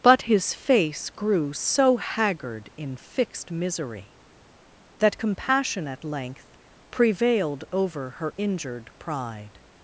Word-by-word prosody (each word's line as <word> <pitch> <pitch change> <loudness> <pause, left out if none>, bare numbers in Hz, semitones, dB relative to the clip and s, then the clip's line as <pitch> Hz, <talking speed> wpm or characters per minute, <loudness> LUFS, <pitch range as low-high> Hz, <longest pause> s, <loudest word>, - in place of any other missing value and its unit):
But 255 +1 +9
his 210 -5 +3
face 180 - +2
grew 185 -9 0
so 260 - +4
haggard 140 - -2
in 140 -4 -8
fixed 240 - -4
misery 160 - -5 0.8
that 215 0 +3
compassion 225 - 0
at 135 +3 -9
length 140 -3 -8 0.3
prevailed 220 - +2
over 170 -9 -2
her 155 +4 -6
injured 155 - -4
pride. 115 -9 -8
170 Hz, 110 wpm, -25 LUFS, 135-215 Hz, 0.8 s, But